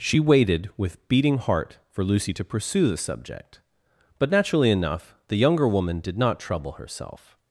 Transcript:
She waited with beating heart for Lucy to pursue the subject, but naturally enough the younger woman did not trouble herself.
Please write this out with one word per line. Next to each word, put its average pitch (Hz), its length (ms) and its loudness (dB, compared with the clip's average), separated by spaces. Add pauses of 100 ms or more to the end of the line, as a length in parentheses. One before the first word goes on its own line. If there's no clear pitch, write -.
She - 160 2
waited 113 580 4
with - 320 -6
beating 135 280 2
heart 90 400 -2 (140)
for 98 120 -4
Lucy 98 300 0
to 95 100 -6
pursue 127 460 0
the 80 80 -2
subject, - 640 -12 (560)
but 143 140 0
naturally 170 400 4
enough 87 420 -2 (140)
the 107 80 -2
younger 143 320 2
woman 92 320 0
did 90 180 -8
not 117 220 -2
trouble 73 320 -6
herself. - 680 -16 (120)